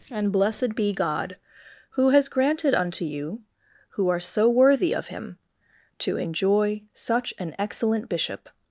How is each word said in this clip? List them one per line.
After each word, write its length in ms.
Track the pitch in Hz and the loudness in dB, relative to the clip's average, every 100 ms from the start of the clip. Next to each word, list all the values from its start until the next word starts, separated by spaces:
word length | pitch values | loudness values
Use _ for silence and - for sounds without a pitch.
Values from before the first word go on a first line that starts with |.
| - | -8
And 220 | 226 208 | -4 0
blessed 420 | 190 202 214 247 | 2 2 0 -2
be 200 | 220 208 | 0 -2
God, 420 | 185 165 151 185 - _ - - - _ | 0 -2 -2 -6 -12 _ -20 -20 -20 _
who 180 | - 262 | 2 4
has 200 | 285 277 | 4 4
granted 440 | 254 269 311 302 | 0 0 2 0
unto 320 | 233 180 - | 0 -2 -4
you, 360 | 160 147 147 220 _ _ _ _ _ | -4 -4 -6 -8 _ _ _ _ _
who 200 | - 185 | -2 0
are 100 | 175 | 0
so 300 | - - 226 | -2 2 4
worthy 440 | 240 262 277 180 | 6 6 4 2
of 140 | - - | -2 -6
him, 300 | - - 180 _ _ _ _ _ _ | -10 -10 -14 _ _ _ _ _ _
to 180 | - 170 | -4 -2
enjoy 680 | 165 160 190 208 208 208 _ | -4 -2 2 2 2 -4 _
such 400 | - - 226 247 - | -6 0 0 -2 -8
an 160 | 170 - | -8 -4
excellent 500 | 208 - 220 220 - | -4 0 0 -2 -2
bishop. 400 | 165 - 98 - _ _ | -4 -4 -8 -14 _ _